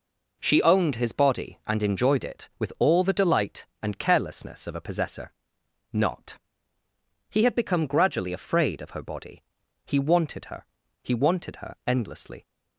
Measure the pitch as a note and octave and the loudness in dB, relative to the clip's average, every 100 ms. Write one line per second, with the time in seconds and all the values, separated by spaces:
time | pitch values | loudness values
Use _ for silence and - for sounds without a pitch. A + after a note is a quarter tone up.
0 | _ _ _ _ - D3+ D#3 F#3+ E3+ A2+ | _ _ _ _ 2 4 6 4 4 0
1 | A#2+ - C#3 A#2 D2 - - G#2+ G#2 F#2+ | -2 2 2 2 -8 -10 -4 0 0 2
2 | B2 C#3 C#2 C2 - _ A2 - B2+ E3+ | 2 2 -2 -10 -18 _ -6 2 4 4
3 | F3+ F#3 F#3 B2+ G#2 - - _ G#2 G2+ | 2 2 2 2 0 -6 -14 _ -6 -2
4 | - E3+ E2 - - - - E2 - F#2+ | 2 2 2 -8 -10 -8 -6 -6 -6 -4
5 | F2+ - - _ _ _ _ _ _ G#2+ | -2 -4 -10 _ _ _ _ _ _ 0
6 | G#2 A#1+ - - _ _ _ _ _ _ | 0 -2 -12 -14 _ _ _ _ _ _
7 | _ _ _ G#3+ A#3+ - - F3 D3+ D3 | _ _ _ 2 2 2 0 0 2 2
8 | F#3 A#2 F2+ F2+ - E3+ C3+ D2 D2+ D#2 | 2 0 -4 -6 -2 0 0 -2 -8 -8
9 | D2 D#2 - - _ _ _ _ - C#3 | -8 -8 -10 -18 _ _ _ _ -2 -2
10 | C#3 F3 D#3+ - - - _ _ _ _ | 4 2 2 -6 -10 -14 _ _ _ _
11 | - A#2+ C#3+ F#3 - - - - - B2+ | -4 2 2 0 -4 -10 -12 -6 -2 0
12 | F#2 D2 - - _ _ _ | -2 -8 -12 -12 _ _ _